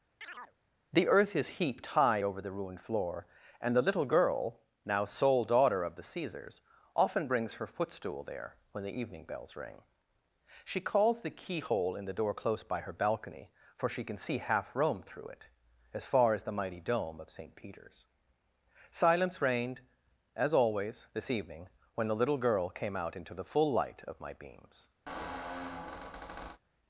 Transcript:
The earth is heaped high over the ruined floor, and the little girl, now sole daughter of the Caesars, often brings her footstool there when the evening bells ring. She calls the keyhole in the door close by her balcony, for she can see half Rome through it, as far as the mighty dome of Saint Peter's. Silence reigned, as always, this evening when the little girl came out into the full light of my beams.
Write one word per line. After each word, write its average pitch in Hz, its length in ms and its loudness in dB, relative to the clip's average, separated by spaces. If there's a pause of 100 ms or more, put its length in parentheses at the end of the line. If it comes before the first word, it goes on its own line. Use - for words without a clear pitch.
(920)
The 170 140 6
earth 196 260 6
is 139 220 -2
heaped 139 320 -2
high 120 340 4
over 98 220 -2
the 98 80 -6
ruined 95 300 -6
floor, 90 480 -4 (340)
and 120 160 0
the 127 60 6
little 170 240 2
girl, 120 560 2 (240)
now 104 180 2
sole 131 400 4
daughter 117 400 4
of 82 120 -4
the 85 80 -12
Caesars, 107 580 -10 (340)
often 170 320 2
brings 113 280 0
her 107 120 -6
footstool 80 560 -6
there 67 320 -10 (160)
when 101 140 -8
the 101 140 -6
evening 90 280 -10
bells 67 280 -10
ring. 55 260 -12 (840)
She - 160 -4
calls 220 400 4
the - 100 -6
keyhole 101 680 0
in 98 100 -6
the 95 80 -4
door 104 200 0
close 110 300 0
by 87 180 -4
her 82 120 -10
balcony, 101 560 -2 (260)
for 123 140 -2
she 117 140 -4
can 104 120 -4
see 123 220 -4
half - 360 0
Rome 135 320 2
through - 220 -12
it, - 200 -14 (460)
as 107 120 -6
far 120 280 6
as 101 100 -2
the 110 100 -4
mighty 95 260 -4
dome 85 400 -2
of 78 100 -12
Saint 76 260 -14
Peter's. - 500 -18 (840)
Silence 180 520 4
reigned, 127 400 0 (560)
as 147 160 2
always, 110 600 2
this - 160 -4
evening 87 380 -4 (280)
when 110 120 0
the 110 80 2
little 131 220 2
girl 104 320 2
came 92 260 -6
out 85 200 -4
into 87 180 -12
the 87 100 -8
full 147 300 2
light 65 340 0
of - 140 -10
my 71 100 -8
beams. 67 560 -18 (2000)